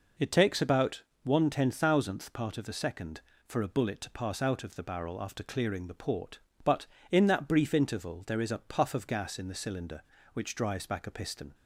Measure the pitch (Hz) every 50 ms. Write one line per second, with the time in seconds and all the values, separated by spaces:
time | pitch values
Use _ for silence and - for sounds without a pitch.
0 | _ _ _ - 139 - - 170 190 202 - - 156 131 139 131 131 - - -
1 | _ _ _ _ _ 120 135 160 160 151 - 143 135 127 - - 160 156 156 147
2 | 113 95 95 - - - _ - 117 110 95 120 104 - 107 - - 151 - -
3 | 92 78 78 - _ _ _ _ _ _ - 123 104 92 - 139 123 101 104 -
4 | - - _ - 120 113 117 - 135 131 131 123 - 98 - - - - 90 87
5 | 85 82 90 107 104 98 - - 98 - - 131 120 107 101 90 90 90 90 _
6 | - 147 117 87 - - - - _ _ _ _ - 147 139 - - _ - -
7 | - - - 180 202 196 190 - 147 - 165 156 147 - - 156 139 - - 98
8 | - 87 82 87 95 - 113 110 113 107 110 101 _ _ - - 147 - - 127
9 | - - 120 107 98 - - - 92 92 95 - - 113 98 90 87 80 78 76
10 | _ _ _ _ - - _ 117 107 - - - 120 104 98 92 - - 101 87
11 | - 101 - - 107 - - - 73 71 - _ _